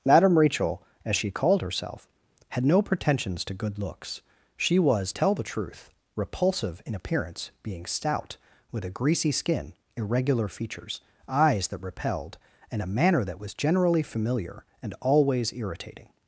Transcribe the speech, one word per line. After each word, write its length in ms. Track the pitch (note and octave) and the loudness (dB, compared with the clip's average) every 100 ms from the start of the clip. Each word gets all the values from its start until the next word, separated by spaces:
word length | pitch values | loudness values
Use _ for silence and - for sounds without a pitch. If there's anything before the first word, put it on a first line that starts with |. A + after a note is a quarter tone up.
Madame 360 | C3 D3+ F#3+ E3 | 8 6 8 6
Rachel, 440 | D3+ - F2 F#2 _ _ | 4 2 -2 -2 _ _
as 100 | - | -4
she 140 | G#2 G2+ | -2 -2
called 320 | - D3 G3 | 0 2 2
herself, 460 | F#2 - - - _ _ _ _ _ | 0 -6 -8 -12 _ _ _ _ _
had 160 | - | 0
no 160 | C3 F#3 | 4 4
pretensions 640 | G#3 F3+ - C#3 - F2 | 2 0 2 2 -2 -6
to 80 | - | -6
good 240 | G2 G#2+ G#2 | -4 -6 -4
looks. 440 | G2 - - - _ _ _ - | -6 -8 -14 -14 _ _ _ -6
She 220 | - F3+ | 2 4
was, 340 | D#3+ A2 F#2+ | 4 2 0
tell 220 | - F3+ | 0 2
the 100 | G3+ | 2
truth, 480 | - - E2 - - _ _ | -4 -4 -6 -10 -20 _ _
repulsive 680 | - G2 - F#3 - F#2+ E2 | -4 -4 0 0 0 -6 -6
in 80 | - | -8
appearance, 580 | G2+ - E3 E2+ F2 - _ | -6 -2 -2 -2 -8 -14 _
being 220 | A2 F2 E2+ | -10 -8 -8
stout, 500 | - D3+ C3 - - _ _ _ | -4 -2 -2 -6 -18 _ _ _
with 140 | A2+ | -6
a 60 | F#2+ | -6
greasy 400 | F#2 C3+ E3 D#3 | 0 0 2 0
skin, 420 | C#3 - C3+ D2 - _ - | 0 -2 -2 -4 -14 _ -6
irregular 500 | G#2 B2 C3 B2 G#2 | 0 0 2 2 0
features, 540 | - A2+ - - - _ _ - | -4 -8 -8 -12 -14 _ _ -4
eyes 420 | C3 D#3 G#2+ - | 2 4 4 -2
that 140 | F#2 | -6
repelled, 540 | F#2 - C3 F2 D#2 - _ _ - | -8 -4 -2 -2 -6 -14 _ _ -8
and 120 | A2 | -4
a 40 | F#2+ | -2
manner 380 | G#2+ F3 E3 | 2 4 4
that 160 | F#2+ E2 | 0 -6
was 140 | G#2 | -10
generally 480 | - C#3+ F#3 F3+ E3+ | -2 0 2 4 2
familiar 600 | D3+ A#2 A2 B2 E2+ - _ _ | -2 -4 -2 -2 -4 -10 _ _
and 100 | G#2+ - | -10 -4
always 520 | B2+ D3 C#3 B2+ A2+ | 2 4 4 2 -2
irritating. 580 | B2 G#2 E2 - - - _ | -4 -6 -6 -10 -14 -20 _